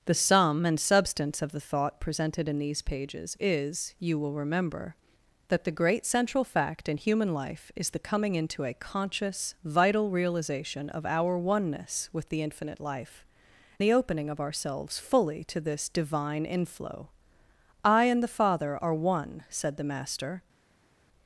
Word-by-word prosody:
The 175 - +4
sum 175 -3 +6
and 160 -2 +3
substance 155 -5 +3
of 150 - -4
the 150 - -6
thought 145 0 -2
presented 160 0 -2
in 145 - -1
these 145 0 -2
pages 140 0 -7
is, 165 -5 0
you 170 -3 0
will 145 -1 -3
remember, 160 +2 -3 0.5
that 175 -2 +2
the 180 - -1
great 170 +7 +2
central 245 +2 +2
fact 160 - -1
in 150 - 0
human 215 -1 +2
life 145 +3 -8
is 185 -8 -1
the 165 - -5
coming 210 +1 0
into 160 -2 -2
a 125 -3 -3
conscious, 195 - -3
vital 190 +6 +4
realization 160 -6 -2
of 160 -1 -8
our 170 +3 +1
oneness 180 -3 -1
with 160 -2 -6
the 160 -1 -2
Infinite 150 0 -7
Life, 140 -2 -8 0.6
the 220 +3 +6
opening 180 -12 +2
of 150 0 -6
ourselves 145 -1 -4
fully 170 - +2
to 175 - -5
this 150 -2 -3
divine 150 -2 -2
inflow. 175 -1 -5 0.7
I 220 +3 +8
and 240 0 +4
the 240 - 0
Father 165 -10 +1
are 165 -2 +1
one, 160 -2 -1
said 150 -2 -3
the 150 - -6
Master. 145 +6 -5
160 Hz, 160 wpm, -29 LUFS, 150-185 Hz, 0.7 s, I